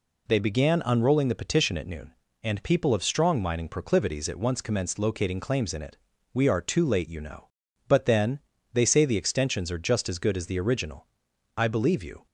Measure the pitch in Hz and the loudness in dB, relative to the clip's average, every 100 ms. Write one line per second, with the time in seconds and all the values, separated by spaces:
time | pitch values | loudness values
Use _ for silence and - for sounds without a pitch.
0 | _ _ - 110 104 113 143 170 - 120 | _ _ 0 2 2 2 2 2 2 2
1 | 117 151 135 110 - 151 - 78 90 78 | 4 4 2 -2 0 0 0 -4 -6 -10
2 | 71 _ _ _ 113 104 - 170 156 104 | -12 _ _ _ -4 -4 0 0 2 0
3 | - - 170 147 90 82 80 92 - 180 | 0 0 2 2 0 -4 -4 -8 0 0
4 | 101 76 80 82 117 131 - 104 90 - | 2 -4 -6 -4 -2 -4 -2 -2 -2 -2
5 | 107 107 95 92 - 135 101 82 71 _ | -2 0 -2 -2 -2 -2 -2 -6 -10 _
6 | _ _ _ 123 135 92 - 170 160 98 | _ _ _ 0 2 2 0 0 2 0
7 | 80 82 76 - _ _ _ _ _ 139 | -2 -8 -10 -14 _ _ _ _ _ 2
8 | - 110 107 139 _ _ _ 120 120 151 | 4 2 2 -2 _ _ _ 0 4 4
9 | 147 101 - - 131 - 87 87 82 120 | 4 0 0 -2 -2 -2 -4 -4 0 0
10 | - 85 110 92 85 92 98 127 78 71 | -2 -2 -2 -2 -4 -2 0 -2 -4 -12
11 | _ _ _ _ _ - 113 110 123 185 | _ _ _ _ _ -2 0 2 0 0
12 | 92 - _ | -4 -14 _